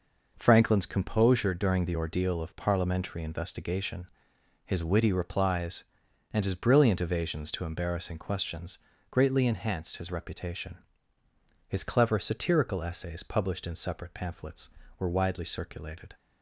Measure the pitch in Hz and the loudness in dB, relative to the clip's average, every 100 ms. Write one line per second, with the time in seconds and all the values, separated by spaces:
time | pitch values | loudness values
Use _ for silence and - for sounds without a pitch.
0 | _ _ _ - - 117 113 104 - 101 | _ _ _ 0 6 8 8 2 2 -2
1 | - 110 117 127 101 90 98 92 87 82 | 0 4 4 4 2 0 2 2 2 0
2 | 82 90 92 87 82 - - 95 90 92 | -2 0 0 -2 -4 -4 0 2 2 0
3 | 87 85 80 80 82 - - 92 - 87 | -2 -6 -6 -4 -4 -6 -4 -4 -4 -8
4 | 87 _ _ _ _ _ - 90 82 101 | -12 _ _ _ _ _ -4 -2 2 2
5 | 113 92 85 - 95 90 85 - - _ | 4 2 0 0 0 0 -2 -6 -10 _
6 | _ _ _ 107 98 90 117 139 131 90 | _ _ _ -2 0 0 4 6 6 4
7 | 85 85 82 80 76 - 85 80 87 85 | 0 -2 -2 -4 -6 -4 -4 -4 -2 -2
8 | - 85 - 101 - 80 87 - _ _ | -4 -8 -6 -4 -4 -6 -10 -10 _ _
9 | _ 127 135 135 127 110 110 87 - - | _ 2 2 4 2 0 -2 -4 -6 -8
10 | 82 87 - 78 87 85 - 85 _ _ | -6 -6 -6 -8 -6 -6 -10 -14 _ _
11 | _ _ _ _ _ _ _ 98 - - | _ _ _ _ _ _ _ -4 0 2
12 | 117 104 - 113 - 170 127 95 85 85 | 4 2 0 -2 2 2 2 -2 -2 -4
13 | 85 82 - 110 95 90 85 82 - - | -6 -8 -2 -2 -2 -4 -6 -4 -4 -4
14 | 85 - 90 - 78 - - - - - | -10 -8 -8 -8 -12 -10 -12 -14 -20 -6
15 | 90 90 95 92 85 - 82 80 78 82 | -2 0 0 -2 -4 -4 -6 -10 -12 -12
16 | - - _ _ | -16 -20 _ _